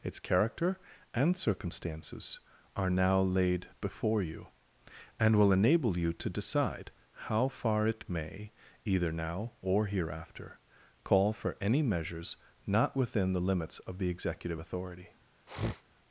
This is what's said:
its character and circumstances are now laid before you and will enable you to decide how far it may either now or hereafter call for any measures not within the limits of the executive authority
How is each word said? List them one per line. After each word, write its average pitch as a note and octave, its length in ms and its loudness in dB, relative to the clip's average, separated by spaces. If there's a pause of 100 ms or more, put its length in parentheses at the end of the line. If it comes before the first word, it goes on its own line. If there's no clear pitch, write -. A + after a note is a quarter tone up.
its - 160 -4
character A2+ 600 0 (340)
and D#3 240 2
circumstances - 1000 -4 (360)
are F#2+ 140 0
now F#2 320 4
laid F#2 480 2 (120)
before G#2+ 420 -2
you E2+ 240 -8 (720)
and A2 160 4
will G#2 160 8
enable A2 460 4
you E2 160 0
to - 160 -6
decide G2 640 -4 (360)
how A#2 200 0
far G#2+ 400 0
it - 220 -4
may F2 420 -4 (340)
either F2 260 2
now E2 400 -4 (100)
or G2 260 2
hereafter E2+ 720 -6 (440)
call G2+ 300 4
for - 280 -4
any A2+ 200 2
measures E2+ 560 -4 (280)
not A2 320 0
within A2 380 0
the F2+ 80 0
limits F2+ 380 -2
of F#2 200 -10
the F#2 100 0
executive E2+ 520 -4
authority F2+ 540 -8 (960)